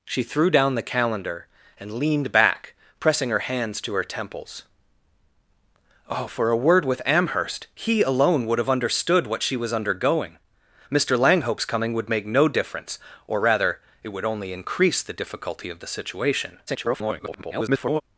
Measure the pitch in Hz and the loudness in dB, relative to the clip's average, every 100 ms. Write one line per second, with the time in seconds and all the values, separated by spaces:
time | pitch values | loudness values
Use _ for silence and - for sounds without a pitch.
0 | - - 113 147 175 151 139 123 - 127 | -4 -4 -2 2 4 4 4 0 -2 0
1 | 120 107 90 85 - _ - _ 104 113 | 0 0 -6 -8 -12 _ -20 _ -10 -4
2 | 151 151 127 110 107 - - _ _ _ | 0 0 0 2 0 0 -12 _ _ _
3 | 160 147 127 107 - 127 113 101 - 98 | 0 0 -2 -2 -2 -4 -4 -6 -4 -4
4 | 87 - 104 78 - - - _ _ _ | -4 -8 -8 -10 -12 -18 -20 _ _ _
5 | _ _ _ _ _ _ _ _ _ _ | _ _ _ _ _ _ _ _ _ _
6 | - - 123 - 117 117 139 185 139 127 | -8 -6 -6 -2 2 4 6 4 4 -2
7 | - 160 180 95 87 - - - - 226 | 2 2 2 -2 -4 -8 -14 -6 0 2
8 | 135 131 151 156 113 117 120 131 120 - | 2 4 4 4 2 0 2 0 0 -2
9 | - 180 120 110 - 127 117 113 104 92 | 2 0 0 -4 -2 -2 -2 -2 -2 0
10 | 127 160 90 - _ _ _ _ - 143 | 0 0 -2 -10 _ _ _ _ -2 0
11 | - 123 135 180 120 107 - 113 113 113 | 2 4 6 6 2 -2 -2 -2 0 -2
12 | 107 110 104 123 156 120 92 82 - - | 0 -2 2 4 4 2 -2 -8 -10 -12
13 | - - - 107 113 107 95 - _ _ | -12 -20 -4 2 4 4 2 -2 _ _
14 | 110 98 107 110 95 90 - - 185 - | -10 -4 -4 -4 -6 -8 -8 2 2 2
15 | - 90 - - - 82 87 85 - - | -6 -8 -6 -6 -8 -6 -10 -10 -10 -8
16 | - 92 131 135 - - - 131 - - | -8 -2 0 0 -4 -12 -8 -4 -2 -2
17 | 107 78 - - - 95 110 135 127 156 | -2 -4 -8 -10 -8 -4 0 0 2 -2
18 | _ | _